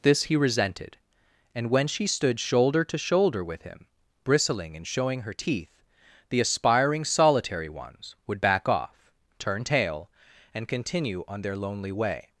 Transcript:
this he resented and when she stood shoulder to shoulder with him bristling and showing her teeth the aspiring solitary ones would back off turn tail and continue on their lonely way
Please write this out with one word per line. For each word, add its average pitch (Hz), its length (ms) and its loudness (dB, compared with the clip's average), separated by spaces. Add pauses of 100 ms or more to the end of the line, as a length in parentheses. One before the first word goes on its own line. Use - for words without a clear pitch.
this 143 200 4
he 156 120 0
resented 113 600 0 (560)
and 117 160 -4
when 135 180 2
she 202 200 -2
stood 123 320 0
shoulder 139 460 2
to 160 120 -6
shoulder 170 460 2
with 82 200 -10
him - 220 -16 (380)
bristling 110 520 0
and 82 100 -14
showing 131 360 -2
her 104 120 -10
teeth 104 360 -4 (600)
the 123 100 2
aspiring 135 680 2
solitary 113 640 2
ones - 460 -16 (120)
would 101 120 -4
back 95 300 2
off - 420 -2 (260)
turn 104 260 -4
tail 92 460 -2 (440)
and 113 140 -8
continue 123 600 -4
on 101 140 -10
their 98 140 -4
lonely 98 360 -6
way 95 380 -4 (120)